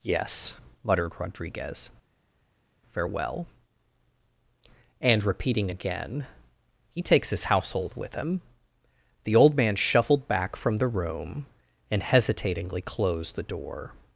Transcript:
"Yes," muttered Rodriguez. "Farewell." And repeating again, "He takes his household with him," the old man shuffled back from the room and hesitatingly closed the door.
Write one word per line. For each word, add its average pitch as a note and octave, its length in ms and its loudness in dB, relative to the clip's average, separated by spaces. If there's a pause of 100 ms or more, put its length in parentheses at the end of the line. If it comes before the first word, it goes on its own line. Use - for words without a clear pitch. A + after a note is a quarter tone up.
"Yes," - 540 0 (280)
muttered F2 360 0
Rodriguez. - 720 -8 (1000)
"Farewell." E2+ 540 -4 (1500)
And A2+ 220 4
repeating G#2 480 0
again, F#2 580 -6 (640)
"He F3 140 -8
takes C#3+ 260 4
his - 140 0
household F#2+ 520 0
with - 200 -8
him," E3+ 260 -4 (840)
the A2 120 2
old C#3+ 200 8
man A2 200 2
shuffled C3 500 4
back F#2+ 300 -2
from A2 220 -2
the B2 100 0
room E2+ 580 -4 (420)
and G#2 140 0
hesitatingly F#2 800 0
closed E2+ 540 -2
the E2+ 80 -6
door. C#2+ 500 -10 (220)